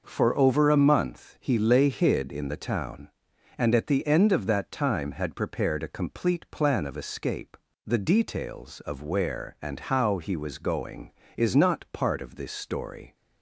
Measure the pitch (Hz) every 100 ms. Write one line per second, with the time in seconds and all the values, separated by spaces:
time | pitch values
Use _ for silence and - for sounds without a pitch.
0 | - - 123 143 135 127 147 147 143 139
1 | 65 - - - - 117 110 127 143 -
2 | 165 80 67 73 71 76 - 95 65 55
3 | 73 _ _ _ _ - 120 117 - 139
4 | 147 156 208 165 98 101 - - 143 95
5 | 71 73 90 - 107 - 95 78 78 -
6 | 82 - 175 175 - - 147 120 71 69
7 | - - 135 78 57 - _ _ - 110
8 | 98 214 220 87 62 55 62 - - 71
9 | 73 98 85 58 55 _ 73 69 - 131
10 | 113 98 82 85 73 65 98 80 55 55
11 | - _ - - 113 117 185 165 - -
12 | 117 73 62 65 69 - - 73 57 50
13 | 53 _ _ _